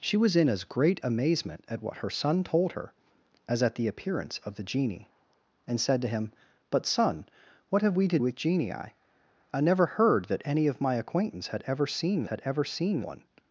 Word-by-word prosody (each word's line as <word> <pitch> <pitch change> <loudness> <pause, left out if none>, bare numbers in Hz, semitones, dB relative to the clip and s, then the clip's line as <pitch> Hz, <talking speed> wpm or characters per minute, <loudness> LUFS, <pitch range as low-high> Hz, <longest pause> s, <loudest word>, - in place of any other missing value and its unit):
She 210 - +1
was 220 -4 +4
in 165 -4 +6
as 100 -6 -1
great 155 - +2
amazement 130 +7 0
at - - -7
what - - -6
her - - -5
son 160 +6 +1
told 175 0 +1
her, - - -9 0.6
as 120 +1 0
at 120 -2 +2
the 115 -2 -1
appearance 185 - -4
of 105 -1 -9
the 105 - -8
genie; 110 -1 -3 0.6
and 120 -1 -1
said 125 +2 +2
to 125 - -1
him, 110 -1 -4 0.4
"But, - - +1
son, - - +2 0.4
what 200 +2 +2
have 210 -3 +3
we 190 +1 +4
to 175 -3 +3
with 125 0 0
genii? 165 +3 -2
I 135 - -10
never 180 +3 +5
heard 225 +5 +4
that - - -2
any 150 0 +2
of 140 - -3
my 130 -2 +1
acquaintance 170 - -2
had - - -6
ever 140 +2 0
seen 175 +3 0
had - - -6
ever 140 +2 -1
seen 175 +3 -1
one. - - -10
145 Hz, 205 wpm, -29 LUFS, 120-180 Hz, 0.6 s, in